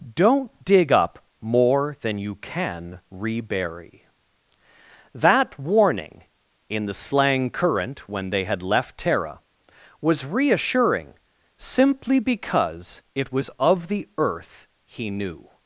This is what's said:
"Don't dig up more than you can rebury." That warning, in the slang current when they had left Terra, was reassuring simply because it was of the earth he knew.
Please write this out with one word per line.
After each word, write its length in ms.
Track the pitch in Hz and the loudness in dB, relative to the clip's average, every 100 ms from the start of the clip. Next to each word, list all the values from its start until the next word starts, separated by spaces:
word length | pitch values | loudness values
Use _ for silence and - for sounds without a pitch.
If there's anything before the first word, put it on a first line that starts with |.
| 120 | -10
"Don't 500 | 113 202 277 262 _ | 2 4 4 -2 _
dig 260 | - 196 147 | 4 4 6
up 280 | 120 82 - _ _ | 4 4 -4 _ _
more 560 | 110 120 123 139 147 143 | 0 2 4 2 -2 -4
than 160 | 113 104 | -6 -4
you 160 | 101 | -6
can 680 | 95 - 170 160 87 85 90 _ | -8 -10 -6 -6 -6 -12 -14 _
rebury." 920 | 95 110 113 110 98 90 85 85 - _ _ _ _ _ _ _ _ - - _ | -8 -4 -6 -4 -4 -4 -8 -18 -20 _ _ _ _ _ _ _ _ -20 -20 _
That 460 | 123 156 240 262 - | 2 4 4 0 -6
warning, 640 | 139 214 202 104 78 - _ _ _ _ _ | 0 4 4 2 -8 -18 _ _ _ _ _
in 180 | 107 104 | -4 -4
the 80 | |
slang 560 | 98 - 139 139 135 127 | -6 -2 2 2 2 -2
current 580 | - 175 104 92 139 - | 0 0 0 -2 -8 -8
when 220 | 101 95 | -6 -2
they 140 | 101 | -2
had 180 | 92 98 | -2 -4
left 340 | 92 110 - - | 0 0 0 -6
Terra, 440 | 175 123 80 - _ _ _ _ - _ | -2 -2 -4 -10 _ _ _ _ -20 _
was 240 | 156 165 | -2 0
reassuring 920 | 135 208 285 190 - 254 220 98 71 _ _ _ _ | -2 -2 0 0 0 0 2 0 -6 _ _ _ _
simply 640 | _ - - 269 269 - 269 | _ -4 2 4 2 0 0
because 840 | 226 247 - 160 87 82 90 - _ | 0 -4 -2 0 0 -4 -10 -12 _
it 180 | 135 131 | -6 -4
was 200 | 131 123 - | -4 -4 0
of 300 | 139 185 165 | 2 2 -2
the 200 | 208 - - | -6 -6 -2
earth 480 | 131 82 - - _ _ _ | -2 -2 -12 -20 _ _ _
he 240 | - 110 | -10 -6
knew. 400 | 98 98 78 - _ | -4 -6 -8 -18 _